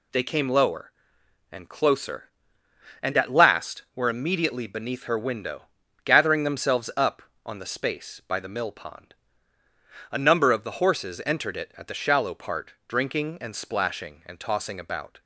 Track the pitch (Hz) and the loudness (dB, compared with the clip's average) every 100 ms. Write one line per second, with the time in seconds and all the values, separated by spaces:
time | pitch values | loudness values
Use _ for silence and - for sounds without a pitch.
0 | _ 127 127 160 135 135 120 80 - _ | _ -4 0 -2 2 4 4 0 -12 _
1 | _ _ _ _ _ 95 - - 151 135 | _ _ _ _ _ -16 -16 0 2 2
2 | - 67 - _ _ _ _ _ - - | -2 -10 -14 _ _ _ _ _ -20 -8
3 | 135 143 - 139 117 85 - - _ - | 0 0 2 6 8 6 -4 -14 _ -2
4 | 123 117 147 185 160 123 110 107 113 123 | -2 0 -2 0 -2 -4 -8 -8 -6 -6
5 | - 113 120 117 87 69 _ _ _ _ | -4 -2 -2 -6 -8 -10 _ _ _ _
6 | - 135 156 156 147 139 143 127 113 - | 6 6 8 2 2 0 0 0 0 0
7 | 135 - - _ - 104 90 - 127 - | 0 0 -20 _ -12 -10 -10 -4 -4 -4
8 | - - _ 95 92 110 113 - - - | -12 -20 _ -4 -4 -6 -6 -8 -16 -16
9 | _ - _ _ _ _ _ _ _ - | _ -20 _ _ _ _ _ _ _ -20
10 | - 117 139 170 139 110 110 - 185 165 | -8 2 4 6 6 4 -2 0 0 2
11 | 95 87 131 156 107 85 82 - - 101 | -6 -6 -4 -2 -4 -6 -10 -12 -12 -4
12 | - 143 104 85 - 80 - _ _ 123 | 2 2 2 -6 -6 -6 -8 _ _ -2
13 | 131 151 151 165 117 104 - 104 92 - | 0 -2 -4 -8 -10 -10 -4 0 0 -2
14 | 85 73 - 87 - 104 - 95 85 82 | -12 -14 -18 -12 -4 -4 -4 -10 -8 -8
15 | - - | -8 -18